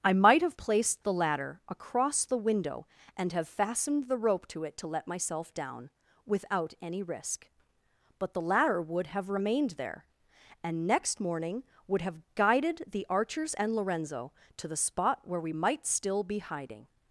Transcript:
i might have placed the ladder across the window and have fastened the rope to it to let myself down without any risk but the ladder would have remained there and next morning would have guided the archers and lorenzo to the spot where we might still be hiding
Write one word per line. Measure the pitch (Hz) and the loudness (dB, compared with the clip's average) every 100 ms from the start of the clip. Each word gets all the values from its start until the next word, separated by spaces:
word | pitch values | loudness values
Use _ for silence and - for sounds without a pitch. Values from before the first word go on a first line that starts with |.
i | 196 | 4
might | 190 202 302 | 8 8 8
have | 339 - | 4 -2
placed | - 214 233 - | 2 2 2 0
the | 208 | -2
ladder | 180 160 147 139 165 - | 2 2 0 -4 -10 -14
across | - - 247 269 285 | -12 -2 0 2 0
the | - 254 | 0 0
window | 214 214 156 123 - _ - | 2 2 0 -6 -12 _ -18
and | - 180 | -4 -2
have | 170 160 | -2 -4
fastened | - 208 233 - 294 254 | 0 0 0 0 0 0
the | 254 | 0
rope | 220 190 - | 2 2 -2
to | 165 | -8
it | 156 - | -6 -8
to | 165 | -6
let | 156 - | -6 -4
myself | 175 - 160 165 | -4 -4 -4 -6
down | - 135 123 123 _ _ _ | -8 -8 -8 -14 _ _ _
without | - 202 - 196 160 - | -2 -2 0 -2 -2 -6
any | 170 185 | -8 -6
risk | 175 131 - - - _ _ _ _ _ _ _ | -6 -6 -6 -8 -10 _ _ _ _ _ _ _
but | 190 | -4
the | 180 | -2
ladder | 165 202 302 185 | 2 4 4 2
would | 160 170 | 0 -2
have | 165 196 190 | -2 -4 -2
remained | 196 202 254 285 - | 0 2 2 0 -2
there | 117 - _ _ _ _ - - | -6 -8 _ _ _ _ -20 -10
and | 170 165 170 | -4 -2 2
next | 262 - - | 2 0 -4
morning | 185 165 165 220 - _ | -2 -2 -4 -6 -10 _
would | - 190 | -2 -2
have | 175 160 _ | -2 -8 _
guided | - 208 254 320 330 320 | 2 4 4 2 -4 -6
the | 202 - | -8 -2
archers | 190 226 311 311 | -2 0 -4 -6
and | - 214 | -2 -2
lorenzo | 226 190 170 151 135 127 _ _ | -2 -2 -2 -4 -8 -10 _ _
to | - 160 | -14 -8
the | 156 | -4
spot | - - 202 - - | -2 0 0 0 -4
where | 180 | -4
we | 160 | -4
might | 156 190 302 - | 0 0 0 -2
still | - 202 196 | -2 0 -2
be | 190 208 | -2 -6
hiding | - 151 135 107 - _ _ | -6 -8 -8 -14 -20 _ _